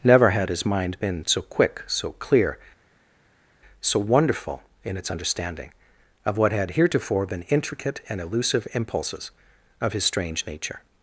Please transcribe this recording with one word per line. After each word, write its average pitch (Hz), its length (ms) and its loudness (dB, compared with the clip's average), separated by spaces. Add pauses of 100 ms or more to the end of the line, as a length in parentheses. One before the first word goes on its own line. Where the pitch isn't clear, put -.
Never 123 280 8
had 92 180 0
his 87 160 -4
mind 92 340 0
been 90 280 -4
so - 160 0
quick, - 420 0
so - 280 -6
clear, 104 440 2 (1200)
so - 200 0
wonderful 110 640 0 (200)
in 95 140 -6
its 92 140 -8
understanding 82 640 -6 (520)
of 107 140 0
what 107 120 6
had 98 200 -2
heretofore 110 560 2
been 90 220 -6
intricate - 600 -2
and 101 120 -4
elusive 110 520 -2
impulses - 580 -4 (520)
of 110 100 0
his 101 120 -2
strange 82 420 -2
nature. - 340 -10 (220)